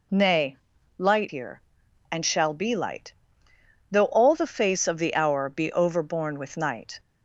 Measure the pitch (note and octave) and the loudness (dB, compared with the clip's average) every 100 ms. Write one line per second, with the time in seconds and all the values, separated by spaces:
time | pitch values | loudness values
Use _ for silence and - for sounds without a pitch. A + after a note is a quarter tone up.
0 | _ G3 F#3+ E3+ C3+ - _ _ _ - | _ 2 4 4 0 -8 _ _ _ -2
1 | F#3 G#3+ G#3 C#3 A#2 - _ _ _ _ | 2 2 0 -8 -12 -14 _ _ _ _
2 | _ E3 E3 F3 D#3 D3+ G#3+ A3 A2+ B1+ | _ -6 -2 0 0 0 -4 -2 -4 -8
3 | - _ _ _ _ _ _ _ _ G3+ | -18 _ _ _ _ _ _ _ _ 2
4 | G3+ A3 B3+ D#4+ D#4+ - G3+ F#3 - E3 | 4 6 4 4 -2 0 0 0 -2 0
5 | E3 - D#3 C#3 C#3 D3+ D#3+ - F3 E3+ | -2 0 0 0 -2 -4 -2 0 0 0
6 | D3+ E3 D#3 C#3+ C#3 - D3+ A2+ - - | -2 -4 -4 -6 -10 -4 -4 -4 -12 -20
7 | _ _ | _ _